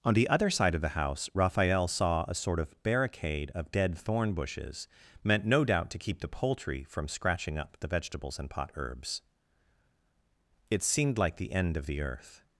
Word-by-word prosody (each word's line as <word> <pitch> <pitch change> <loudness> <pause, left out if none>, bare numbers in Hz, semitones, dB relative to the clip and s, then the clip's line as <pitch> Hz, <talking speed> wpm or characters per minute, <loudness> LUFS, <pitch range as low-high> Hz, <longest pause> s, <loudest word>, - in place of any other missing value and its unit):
On 115 - +4
the 115 +4 +6
other 210 -2 +5
side 90 - +4
of 85 - -1
the 80 - 0
house 75 0 -2
Raphael 95 -1 +4
saw 85 -1 +2
a 90 - -4
sort 85 -2 -1
of 80 - -7
barricade 85 - 0
of - - -7
dead 95 -4 +1
thorn 110 +1 0
bushes, 80 - -6 0.4
meant 105 0 +4
no 140 +6 +6
doubt 105 -10 +2
to - - -6
keep - - -5
the - - -6
poultry 125 - -3
from 75 - -6
scratching 75 - -1
up 75 - -8
the - - -6
vegetables - - -4
and 70 - -8
pot - - -6
herbs. 65 0 -5 1.5
It - - +1
seemed 140 -5 +4
like 85 -4 +2
the 95 - -7
end 90 -3 +1
of 70 - -6
the 75 -1 -4
earth. 65 -4 -8
90 Hz, 190 wpm, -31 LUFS, 75-110 Hz, 1.5 s, the